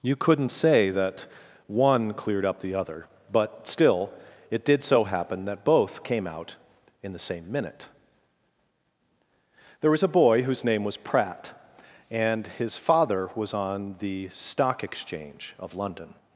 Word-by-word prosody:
You 130 +2 0
couldn't 140 -2 +3
say 150 -9 +5
that 95 0 -2 0.4
one 115 0 +3
cleared 100 -2 -2
up 95 - -1
the 95 0 -6
other, 95 -3 -6 0.2
but - - 0
still, - - +3 0.4
it 115 - -4
did 145 -1 +4
so 130 -5 +5
happen 95 -1 -5
that 100 0 -7
both - - +3
came 110 -6 -2
out 85 0 -11 0.5
in 100 -1 -9
the 85 - -12
same 85 -1 -7
minute. - - -6 1.9
There 155 - +5
was 155 +4 +2
a - - +6
boy 125 -10 +6
whose 130 0 -2
name 110 -3 +1
was 100 -1 -4
Pratt, - - -2 0.6
and 110 -1 -1
his 115 +1 -5
father 155 - +2
was 110 -2 -4
on 100 -1 -4
the 95 -1 -6
Stock - - -1
Exchange 75 -2 -10
of - - -13
London. 100 -2 -8
105 Hz, 150 wpm, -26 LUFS, 95-125 Hz, 1.9 s, a